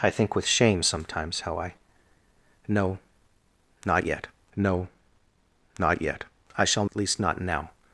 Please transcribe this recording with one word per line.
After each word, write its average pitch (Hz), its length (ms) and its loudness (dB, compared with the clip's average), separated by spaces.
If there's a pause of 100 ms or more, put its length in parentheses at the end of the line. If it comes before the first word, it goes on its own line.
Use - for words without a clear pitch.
"I 104 80 4
think - 260 0
with 98 100 0
shame 104 380 4
sometimes 82 580 -4
how 85 180 -6
I... 87 140 -8 (920)
No 98 320 0 (840)
not 85 220 2
yet 80 220 -4 (280)
no 92 340 0 (880)
not 82 220 2
yet. 76 220 -4 (320)
I 101 80 4
shall. 104 240 2
At - 60 -10
least 104 240 -2
not 92 220 0
now." 82 300 -4 (220)